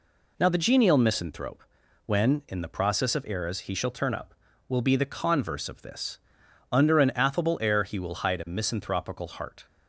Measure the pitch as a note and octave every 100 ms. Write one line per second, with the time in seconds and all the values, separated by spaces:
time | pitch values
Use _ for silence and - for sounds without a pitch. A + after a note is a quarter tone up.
0 | _ _ _ _ F3 E3+ F3 C4 G#3+ C3
1 | A2+ - E2+ - C#2 - _ _ _ _
2 | - G2+ A2+ D3 - F#2 E2 - G2+ G2+
3 | B2 D3 - F#2 F2 F#2+ - G2 B2 -
4 | C3+ A2 - _ _ _ _ B2+ B2 C3
5 | C#3 - E3+ D#3+ F#2+ D2 - C2+ - -
6 | - - _ _ _ _ _ B2 D3+ D#3+
7 | C3 A#2+ C3+ F3 D#3+ E3 A2 G#2+ G2+ G2
8 | F2 E2+ F#2+ F2+ E2+ F#2 A2 A2 - F#2
9 | - F2 F2 - D2+ - - _